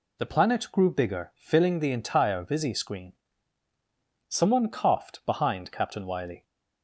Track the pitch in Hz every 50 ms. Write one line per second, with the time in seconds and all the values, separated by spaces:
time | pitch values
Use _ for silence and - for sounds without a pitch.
0 | _ _ _ _ 120 - - 151 180 220 247 - - - - 190 190 180 147 -
1 | 127 98 95 87 85 - _ _ _ - - 160 175 180 180 165 151 139 127 117
2 | - - - 156 131 107 98 90 87 - - 156 156 135 101 - - - 104 95
3 | 90 92 _ _ _ _ _ _ _ _ _ _ _ _ _ _ _ _ _ _
4 | _ _ _ _ _ _ - - 170 202 240 254 233 220 - - - 180 113 -
5 | - - - - _ - - - 151 135 104 92 87 - - - 104 - - 110
6 | 95 92 92 90 90 90 87 - _ _ _ _ _ _ _ _